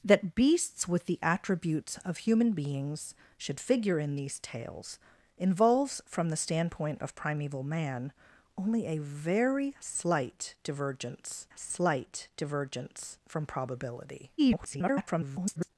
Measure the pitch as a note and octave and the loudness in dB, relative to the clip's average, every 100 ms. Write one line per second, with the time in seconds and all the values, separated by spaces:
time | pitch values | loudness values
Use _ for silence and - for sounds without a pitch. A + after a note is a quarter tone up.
0 | G3+ G3+ F#3 - C4+ F4 - - - F3 | 8 6 6 4 6 6 2 -4 0 0
1 | - E3+ E3 F3+ - F3 E3+ D#3 - - | 0 0 2 0 0 0 2 0 -2 -8
2 | F3+ D#3+ - A3+ A#3 F3+ C#3+ C#3 C#3+ D3+ | -6 -2 2 4 4 2 -2 -2 -4 -6
3 | - - - _ - C#3 - B3 G#3 D#3+ | -10 -16 -20 _ -8 -8 2 2 4 0
4 | D3 C#3+ C#3 - - A#2 A#2 E2 - - | 0 -2 -4 -10 -10 -10 -10 -12 -14 -16
5 | - _ _ _ F#3 F3+ A3+ B3+ C#4 - | -20 _ _ _ 0 6 8 6 2 -4
6 | - - E3 D#3 - D#3+ E3+ - D3+ C#3 | -6 -2 0 -2 0 0 0 -2 -4 -4
7 | - - D3+ D3+ C#3+ C#3 C#3 E3 D3 B2+ | -8 -4 -4 -2 -4 -4 -4 -2 -2 -4
8 | C3+ - - - _ - G3 A3+ - D#3 | -6 -10 -20 -20 _ -4 0 0 0 -4
9 | D3 D3 D#3+ G3+ B3+ C4+ C#4 - - - | -4 -6 0 2 2 2 -2 -6 -8 -2
10 | F3 D#3+ B2+ - - - - C#3+ C#3 C3 | 2 2 0 -6 -14 -8 -8 -2 -4 -4
11 | B2 - - - - - - - F3 C#3+ | -8 -10 -12 -14 -14 -16 -10 2 2 2
12 | - - - - D3 C#3+ C#3 B2 C#3 - | -2 -12 -14 -8 -4 -2 -4 -6 -8 -12
13 | - - _ E3 D3 C3+ C3 B2+ B2+ B2 | -14 -16 _ -6 -4 -4 -4 -4 -6 -8
14 | - C3+ - - C4+ A3 - C#3 F#3 C#4 | -12 -16 -10 4 6 6 0 -2 0 0
15 | - E3 C#3 C3+ F#3 D#3 F#3 | 0 -2 0 -2 -4 -2 -6